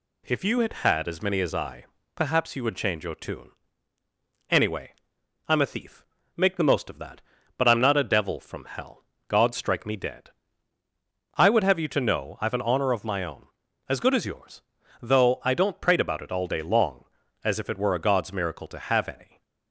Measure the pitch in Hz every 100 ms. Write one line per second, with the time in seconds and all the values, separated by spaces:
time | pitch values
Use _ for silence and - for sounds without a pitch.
0 | _ _ - 123 196 247 226 - 110 80
1 | 82 85 104 98 87 85 71 64 - _
2 | _ - 143 165 - 139 117 98 101 82
3 | 82 80 - 80 62 _ _ _ _ _
4 | _ _ _ _ _ 170 104 78 67 _
5 | _ _ _ _ - 156 143 - - -
6 | _ _ _ - 185 - 151 113 - 76
7 | 78 - _ _ _ - 117 117 127 147
8 | 117 107 98 76 - 76 - - - -
9 | _ _ _ 107 120 - - 92 104 107
10 | 76 60 - _ _ _ _ _ _ _
11 | _ _ _ - 175 233 190 175 156 143
12 | 120 78 69 98 110 123 110 135 135 113
13 | 110 98 87 71 - _ _ _ - 135
14 | 247 262 104 - - - _ _ _ -
15 | 117 131 123 127 131 127 196 190 - 180
16 | - 78 85 92 90 85 80 113 82 64
17 | _ _ _ _ 110 98 110 101 101 87
18 | 104 95 87 95 85 - 80 76 - 113
19 | 98 - - _ _ _ _